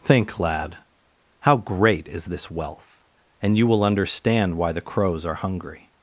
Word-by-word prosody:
Think, 125 -8 +3
lad, - - -2 0.6
how 145 0 +6
great 105 -1 +2
is - - -10
this - - -6
wealth, - - -10 0.4
and 105 +1 +3
you 115 +2 +5
will 110 -3 +4
understand 100 -1 +1
why 85 0 0
the 85 +1 -5
crows 90 -5 -2
are 80 -2 -3
hungry. 95 -2 -8
100 Hz, 160 wpm, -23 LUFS, 90-110 Hz, 0.6 s, how